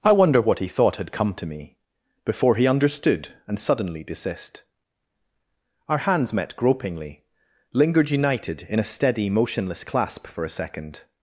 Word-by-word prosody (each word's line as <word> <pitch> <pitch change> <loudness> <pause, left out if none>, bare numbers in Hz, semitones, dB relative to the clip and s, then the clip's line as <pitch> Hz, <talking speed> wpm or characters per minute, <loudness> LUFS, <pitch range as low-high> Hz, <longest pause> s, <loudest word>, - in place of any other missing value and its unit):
I 215 - +7
wonder 180 - +6
what 115 - +1
he 95 - -4
thought 90 - +2
had - - -8
come 105 -3 -2
to - - -9
me 75 -2 -12 0.5
before 125 -3 +2
he 125 +4 +3
understood 145 +2 +2 0.2
and 105 0 -3
suddenly 85 -7 0
desist. - - -4 1.2
Our 150 -1 0
hands 150 - +1
met - - -3
gropingly, 95 - -2 0.5
lingered 155 0 +3
united 135 - -1
in 110 - -1
a 110 - +1
steady, 110 -1 +1
motionless 105 -4 0
clasp - - -1
for - - -7
a - - -6
second. 75 -2 -5
115 Hz, 155 wpm, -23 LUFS, 95-140 Hz, 1.2 s, I